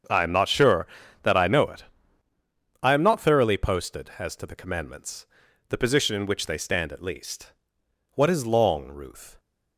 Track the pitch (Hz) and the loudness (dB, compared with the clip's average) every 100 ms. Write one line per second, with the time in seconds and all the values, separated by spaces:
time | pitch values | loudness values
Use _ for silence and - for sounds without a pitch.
0 | - 95 85 90 98 - 139 87 - - | 0 0 2 2 0 4 4 4 -2 -16
1 | - _ 110 95 90 139 117 - - _ | -20 _ 2 2 4 2 0 -6 -20 _
2 | _ _ _ _ _ _ _ _ 127 143 | _ _ _ _ _ _ _ _ 0 4
3 | 190 226 160 147 113 98 - 92 - 87 | 2 2 2 4 4 2 0 -2 -4 -12
4 | - - 87 - 85 80 - 85 71 71 | -14 -10 -10 -10 -14 -14 -8 -6 -8 -12
5 | - - _ _ _ _ _ - 120 139 | -14 -14 _ _ _ _ _ -4 0 0
6 | - 104 101 98 - 80 - 92 78 73 | 0 -4 -2 -4 -4 -8 -2 -4 -4 -8
7 | 90 - - - - _ _ _ _ _ | -10 -10 -12 -16 -16 _ _ _ _ _
8 | _ - 151 175 113 117 107 78 67 71 | _ 0 2 2 2 2 2 0 -8 -16
9 | 67 - - - _ _ _ | -18 -18 -20 -20 _ _ _